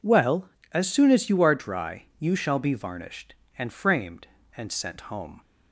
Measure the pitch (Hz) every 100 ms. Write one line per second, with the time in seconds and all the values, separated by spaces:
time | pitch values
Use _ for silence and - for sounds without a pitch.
0 | 208 220 123 170 - _ _ 165 190 -
1 | 285 262 - 190 160 143 - 92 82 85
2 | _ _ 156 185 - 139 143 120 92 87
3 | 85 - - - _ - 123 - 196 160
4 | 90 85 - _ _ - 107 - 90 85
5 | - 104 78 - _ _ _